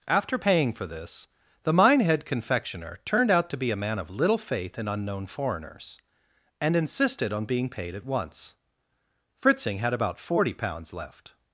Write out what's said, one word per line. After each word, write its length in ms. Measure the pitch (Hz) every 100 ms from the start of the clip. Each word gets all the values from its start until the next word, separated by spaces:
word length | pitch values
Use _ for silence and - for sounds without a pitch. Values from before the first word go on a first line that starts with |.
| -
After 300 | 170 - 254
paying 340 | 202 170 135
for 140 | -
this 420 | 90 82 82 - - _ _ _
the 100 | -
Minehead 520 | 170 214 285 175 156
confectioner 760 | - 123 - 123 - 90 82 -
turned 260 | - 226 247
out 200 | 175 170
to 80 | 131
be 120 | 127
a 60 |
man 240 | 101 104 107
of 100 | 85
little 280 | 95 170 226
faith 420 | - 110 92 -
in 80 | 107
unknown 400 | 104 101 98 98
foreigners, 720 | - 135 87 78 - - - _ _ _ _ _ _
and 120 | 151
insisted 600 | 170 156 - 269 - 107
on 100 | 107
being 240 | 110 123 127
paid 280 | - 87
at 100 | 95
once 500 | 107 131 80 - - _ _ _ _ _ _ _ _
Fritzing 440 | _ 262 269 - 98
had 140 | 120
about 240 | 120 101 -
forty 360 | - 170 160
pounds 400 | - 104 82 80
left. 400 | 87 73 - - _ _